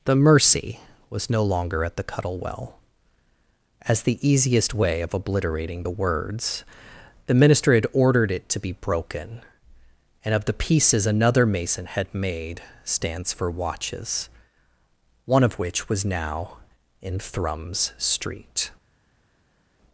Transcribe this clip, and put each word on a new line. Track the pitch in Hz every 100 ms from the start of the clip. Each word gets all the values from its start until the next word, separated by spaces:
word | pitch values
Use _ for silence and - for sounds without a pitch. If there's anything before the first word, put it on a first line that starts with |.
The | -
mercy | 135 143 151 - - - 113 - - _
was | 104 -
no | 113
longer | 104 87 87 80
at | 82
the | -
Cuttle | - - 90 92
Well. | - - 123 - _ _ _ _ _ _ _ _ _ _ -
As | 113
the | - 117 143
easiest | 139 127 120 -
way | 104 92 82
of | 85
obliterating | 98 95 98 87 78 80 87
the | 87
words, | 95 92 80 98 110 - - - - - - - _ -
the |
minister | 127 147 147 -
had | 117 -
ordered | 135 131 123 107
it | 90 _
to | 104
be | 92
broken, | 87 - 85 - 76 90 113 - _ _ - - _ _ _
and | 107
of | 107
the | 104
pieces | 110 - 160 - 113
another | 104 107 117 127
mason | 117 95 87 -
had | 90 - 95
made | 98 95 82 80 85 - -
stands | - - 85 82 87
for | - 90
watches, | 87 85 - - - - - - - _ _ _ _ _ _ _ _
one | - 131
of | 123 -
which | 87 - -
was | 104
now | 101 87 78 78 - - - _ _ _
in | 95 92
Thrums | - - 82 78 85 92 - -
Street. | - - - - - - - - _ _ _ _ _ _ _ _ _ _ _